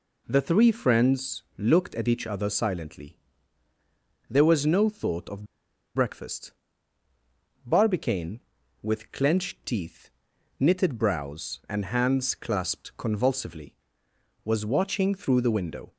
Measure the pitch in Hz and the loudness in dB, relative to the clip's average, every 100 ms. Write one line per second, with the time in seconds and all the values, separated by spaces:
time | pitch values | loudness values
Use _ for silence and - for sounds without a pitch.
0 | _ _ - 135 - 170 233 220 131 117 | _ _ 0 0 2 4 4 4 2 4
1 | 127 131 - - _ - 107 170 180 - | 4 2 -4 -12 _ -4 2 2 2 -4
2 | 113 120 - 98 101 - 110 87 80 - | -2 -2 -2 -4 -2 -2 -2 -2 -8 -12
3 | 73 _ _ _ _ _ _ _ _ _ | -16 _ _ _ _ _ _ _ _ _
4 | _ _ _ 123 156 160 147 180 214 - | _ _ _ 2 4 4 2 2 0 0
5 | 101 85 - 101 104 _ _ _ _ 131 | -4 -4 -6 -10 -12 _ _ _ _ -2
6 | 120 - - - - _ _ _ _ _ | -2 -4 -12 -12 -14 _ _ _ _ _
7 | _ _ _ _ _ _ 120 165 220 190 | _ _ _ _ _ _ 0 2 4 0
8 | - 95 82 110 _ _ _ _ 107 110 | -2 -2 -4 -8 _ _ _ _ -2 -2
9 | - - 139 185 - - - 107 85 _ | -4 -2 0 0 -2 -10 -4 -4 -4 _
10 | - _ _ _ _ _ 139 185 175 117 | -20 _ _ _ _ _ 2 4 0 2
11 | 110 82 71 78 - - - 104 95 123 | 0 0 -4 -10 -12 -14 -6 -6 -2 0
12 | 123 135 127 - - 101 87 - - - | 2 2 -2 -6 -4 -2 -2 -8 -12 -8
13 | 117 104 127 131 92 78 73 _ _ _ | -4 0 0 0 -8 -12 -14 _ _ _
14 | _ _ _ _ 110 110 104 139 185 - | _ _ _ _ -2 -2 0 -2 -2 -2
15 | 190 - - 127 120 107 87 73 - | -2 -2 0 2 2 0 -2 -8 -12